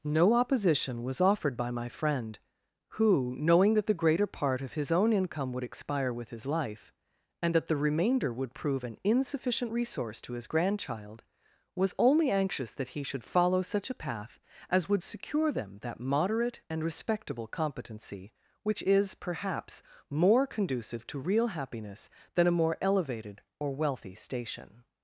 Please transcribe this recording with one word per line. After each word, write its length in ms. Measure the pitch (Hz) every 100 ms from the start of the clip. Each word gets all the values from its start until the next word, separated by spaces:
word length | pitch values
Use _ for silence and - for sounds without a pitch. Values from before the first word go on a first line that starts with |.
No 300 | 147 156 185
opposition 680 | 240 247 262 196 147 - 120
was 180 | 120 131
offered 340 | 185 208 143
by 140 | 120 120
my 180 | 120 120
friend, 520 | - 151 139 113 107 _ _ _ _ _
who, 420 | - 220 165 123 127
knowing 380 | 151 170 202
that 100 | 214
the 160 | 208 180
greater 240 | 165 165
part 340 | 202 - 139 127
of 140 | 131
his 180 | 156 143
own 220 | 170 226
income 400 | 208 185 151 131
would 100 | 123
expire 480 | 123 - - 143 131
with 180 | 120 117
his 180 | 117 127
life, 440 | 160 123 110 - _ _ _ _ _
and 140 | 170
that 140 | 165 160
the 80 |
remainder 580 | 147 147 151 202 262 143
would 220 | 117 131
prove 280 | - 147 135
an 140 | 120 110
insufficient 680 | 202 240 262 262 254 240 247
resource 520 | 233 240 - 113 -
to 140 | -
his 120 | 120 117
grandchild, 760 | 156 185 208 - 113 104 113 _ _ _ _ _
was 220 | - 190 -
only 320 | 240 311 302
anxious 420 | 196 190 - 123
that 160 | - 131
he 120 | 147
should 220 | 139 131
follow 360 | - 180 180 185
such 300 | 185 254 -
a 100 | 254
path 380 | 151 113 107 - _ - -
as 180 | 185 165
would 140 | 202
secure 500 | - 196 - 302 311
them 280 | 185 98 101
that 200 | 123 -
moderate 600 | 127 139 190 226 240 - _
and 160 | 160
respectable 640 | 160 - - 214 - 120 113
competency 840 | - 156 131 - 107 - 98 98 _ _ _
which 200 | 214 214
is, 320 | 190 196 202
perhaps, 680 | - - 165 196 131 - - _ - _
more 340 | 147 180 240
conducive 640 | 269 - 180 127 113 117 -
to 140 | 143
real 300 | 147 214 233
happiness 600 | 170 139 117 104 98 - - -
than 140 | - 175
a 100 | 175
more 220 | 165 -
elevated 640 | 190 196 147 113 107 101 _ _
or 160 | 147
wealthy 400 | 135 151 131 104
station. 680 | 92 - 123 117 - - 120 _ _